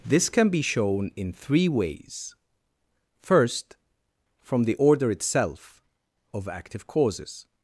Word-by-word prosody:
This 155 +6 +3
can 225 -2 +4
be 170 -5 -1
shown 100 -7 -1
in 95 -2 -7
three 150 - +1
ways: 120 -9 -5 0.9
First, - - +1 0.6
from 125 -2 -1
the 115 -1 -1
order 140 -5 +4
itself 90 - -3 0.5
of 100 -1 -8
active - - -12
causes. - - -2
125 Hz, 120 wpm, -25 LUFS, 100-150 Hz, 0.9 s, can